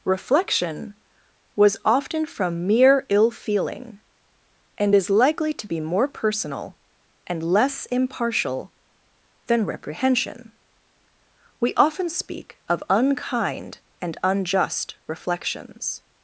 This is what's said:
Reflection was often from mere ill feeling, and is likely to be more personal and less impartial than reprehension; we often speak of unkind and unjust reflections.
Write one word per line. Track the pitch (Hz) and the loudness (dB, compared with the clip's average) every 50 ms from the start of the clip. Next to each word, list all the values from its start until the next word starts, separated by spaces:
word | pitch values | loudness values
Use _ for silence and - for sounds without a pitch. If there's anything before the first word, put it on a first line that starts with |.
| _ | _
Reflection | 185 190 185 - - 254 330 392 - - - 185 165 151 151 147 202 208 _ _ _ _ _ _ _ _ _ _ _ _ | 0 -2 -2 0 2 2 2 2 0 -2 -2 -2 -4 -6 -8 -10 -12 -14 _ _ _ _ _ _ _ _ _ _ _ _
was | - 208 208 202 - _ | 4 4 4 4 2 _
often | 202 233 269 277 - - 311 311 | 2 2 2 0 -2 -4 -4 -4
from | 294 - - 196 175 170 170 175 | -4 -4 -4 -2 -2 -2 -2 0
mere | 190 214 233 254 262 277 269 - | 2 4 6 8 6 6 4 2
ill | - 196 208 220 233 | 2 4 4 4 2
feeling, | 220 - - - 208 202 170 135 - - - - 202 208 _ _ _ _ _ _ _ _ _ _ _ _ _ _ _ | 0 -4 -4 -2 0 0 0 -2 -6 -8 -12 -16 -18 -20 _ _ _ _ _ _ _ _ _ _ _ _ _ _ _
and | - 208 202 | -2 2 4
is | 202 202 190 - | 4 4 4 4
likely | 196 214 240 294 311 - 311 311 | 4 4 4 4 2 0 -2 -4
to | 302 - - | -4 -6 -6
be | 196 170 160 | -6 -4 -4
more | 156 160 170 190 247 285 | -2 -2 0 0 0 -2
personal | - - - 214 214 - - 151 139 110 80 - - _ _ _ _ _ _ _ _ _ _ | -2 -2 -2 -2 -2 -2 -6 -6 -6 -6 -8 -10 -12 _ _ _ _ _ _ _ _ _ _
and | - 180 165 | -6 -6 -4
less | 165 165 180 202 247 277 277 - - | 0 2 4 4 4 2 -2 -8 -8
impartial | - 247 247 262 254 - - 233 233 220 - - 135 131 131 - - _ _ _ _ _ _ _ _ _ _ _ _ _ _ _ | -4 0 0 0 -2 -2 -4 -4 -2 0 -2 -2 -2 -4 -4 -6 -10 _ _ _ _ _ _ _ _ _ _ _ _ _ _ _
than | - 233 233 208 | 0 2 2 2
reprehension; | 156 - - - 151 156 - - 262 254 - - - - - - - _ _ _ _ _ _ _ _ _ _ _ _ _ _ _ _ _ _ _ _ _ _ | 0 -2 -6 -8 -10 -4 0 2 2 2 2 0 -4 -8 -14 -18 -20 _ _ _ _ _ _ _ _ _ _ _ _ _ _ _ _ _ _ _ _ _ _
we | 233 247 - | -2 0 4
often | - 269 311 302 - 359 339 | 4 4 4 4 -2 -4 -4
speak | - - - - 175 156 - - - _ _ - | -4 -8 -8 -8 -10 -12 -12 -16 -20 _ _ -2
of | 175 185 - - | -2 -2 2 2
unkind | 185 220 254 277 277 269 - - - 240 202 156 135 - 90 - - - _ _ _ _ | 2 2 4 2 0 -2 -4 -6 -4 -2 -2 -2 -4 -6 -10 -12 -16 -18 _ _ _ _
and | 180 170 160 - | -6 -6 -4 0
unjust | - 185 196 202 190 170 - 190 160 - - - - - - _ _ | 0 0 2 0 0 0 2 0 0 0 -2 -8 -8 -10 -12 _ _
reflections. | - 160 - - 185 175 175 - - - 82 - - - - - - - - _ _ _ _ | -8 -8 -6 -2 -4 -4 -2 -4 -8 -8 -8 -12 -16 -14 -10 -8 -8 -8 -10 _ _ _ _